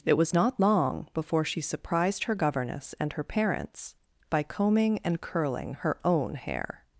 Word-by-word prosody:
It - - +6
was 165 +2 +3
not 200 +6 +3
long 185 -8 +3
before 160 0 0
she 165 - -2
surprised 170 +5 0
her 225 - 0
governess 140 - -2
and 150 - -1
her 150 - -4
parents 215 +5 -2 0.3
by 155 -2 +2
combing 215 +6 +2
and 170 -1 0
curling 145 -7 -3
her - - -2
own - - +2
hair. - - -7
165 Hz, 165 wpm, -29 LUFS, 150-200 Hz, 0.3 s, It